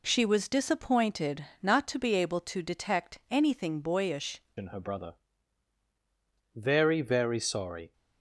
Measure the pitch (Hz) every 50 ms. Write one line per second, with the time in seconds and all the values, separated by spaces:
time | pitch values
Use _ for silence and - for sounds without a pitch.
0 | - - - 254 233 202 214 208 190 - - 277 269 - 320 320 - - 262 240
1 | 226 214 - - 160 143 143 151 147 - - _ - 190 220 277 285 - - 262
2 | - 240 208 185 175 160 175 175 _ - - 190 165 - - - - - 202 175
3 | - - - - _ _ 226 277 302 302 247 - 196 160 156 151 147 165 175 190
4 | 196 185 147 143 - - - - _ _ _ - 98 90 101 98 87 101 101 95
5 | 90 85 - _ _ _ _ _ _ _ _ _ _ _ _ _ _ _ _ _
6 | _ _ _ _ _ _ _ _ _ _ _ 117 107 131 143 156 156 156 160 160
7 | 139 - 123 123 120 117 117 113 - - - 110 95 90 85 85 82 80 _ _
8 | _ _ _ _